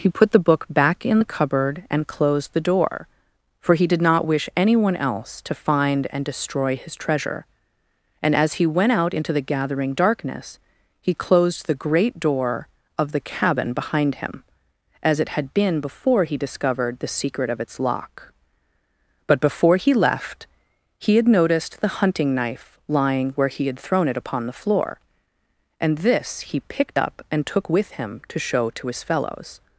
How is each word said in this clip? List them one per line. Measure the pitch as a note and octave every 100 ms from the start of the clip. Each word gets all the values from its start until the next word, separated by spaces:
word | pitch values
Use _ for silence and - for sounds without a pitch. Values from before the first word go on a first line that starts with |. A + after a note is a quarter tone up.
He | F#3
put | - G#3+
the | G#3+ E3
book | D#3+ -
back | D3+ C#3+ F3
in | - A3
the | A3
cupboard | - C#3+ C3+ C3+ D3+ -
and | D3 D3+
closed | - D3 C#3+ -
the | D#3+
door, | D#3+ F#3 - - - _ _ _ _ _
for | -
he | E3
did | F3 E3+
not | E3 E3
wish | D#3 D#3 -
anyone | - G3+ A#3 G#3
else | F3+ C3+ G2+ - -
to | -
find | - - D3 C#3+ C#3 C3
and | C#3
destroy | C#3+ - - C#3 C3+ C3
his | -
treasure, | - - D3+ - - - _ _ _ _ _ _ _
and | D#3
as | C#3+ D#3 -
he | E3
went | D#3+ A3
out | G#3+ E3+
into | D#3+ D#3
the | D3
gathering | C3+ C#3 C3+ C3+ C3+
darkness | C3+ F#3 A#3 C3+ C3+ - - _ _ _ _
he | -
closed | E3+ - F3+ F3 -
the | - C3+
great | D3+ D#3+ A#3 E3
door | D#3 C3+ B2 A#2+ - _ _ -
of | D3
the | D3+
cabin | - - G3 C#3 B2+
behind | B2 - D3+ D3 C3+
him | - - _ _ _ _ _ _
as | D#3+ D3
it | D3
had | - C3+
been | - G3+ D#3
before | C#3 - C4 A#3+
he | D#3 C#3+
discovered | C#3 - C3+ B2+ A#2+ B2
the | -
secret | - A2+ - B2
of | A#2+
its | A#2+ -
lock, | B2+ B2 - - - _ _ _ _ _ _ _ _ _
but | - C#3
before | D3 - E3 F#3
he | -
left | B3+ C#3 B2+ - - - _ _ _ _ _
he | -
had | G#3+ A#3
noticed | G3+ E3 E3 - -
the | G3+ -
hunting | F#3+ F3+ C#3+
knife | C3 A#2+ - - _ -
lying | D3 C3+ C3+ C3
where | C3+ C3+
he | -
had | C3+ C3
thrown | - F#3 D3+
it | A#2+
upon | - B2+
the | A#2 -
floor, | - G3+ - - _ _ _ _ _ _ _ _
and | D#3 D3+
this | G3+ F#3 - -
he | - C#3
picked | _ - C#4+ -
up | - - -
and | D#3 D3
took | G3 -
with | E3+ G#3
him | - A2 G2+ -
to | -
show | - C3 A#2
to | - B2+
his | A#2+
fellows. | - D#3+ - - - - _